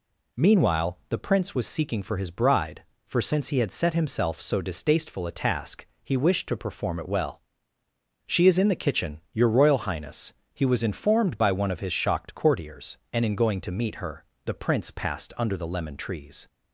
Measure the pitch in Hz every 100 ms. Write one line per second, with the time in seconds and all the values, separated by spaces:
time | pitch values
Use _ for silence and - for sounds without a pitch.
0 | _ _ _ - 170 208 107 80 85 -
1 | _ 110 - 196 175 135 - - 151 113
2 | - 95 90 85 123 120 80 78 _ _
3 | _ 123 - 151 139 135 107 - 175 160
4 | 156 - 85 - - 104 90 87 - 156
5 | - - 87 - 120 78 - - - _
6 | - 131 151 185 - 117 101 - 98 85
7 | 80 98 73 - _ _ _ _ _ _
8 | _ _ - - 185 175 208 185 - -
9 | 85 76 _ 107 117 117 147 131 104 82
10 | 73 - - _ _ - 131 120 113 -
11 | 208 220 208 110 104 95 101 90 95 -
12 | - 82 - - 156 110 76 - - -
13 | _ 117 113 101 113 95 98 92 117 -
14 | 85 71 _ _ - 104 - 135 - -
15 | 90 71 - - 117 92 82 90 78 71
16 | - 82 71 - - _ _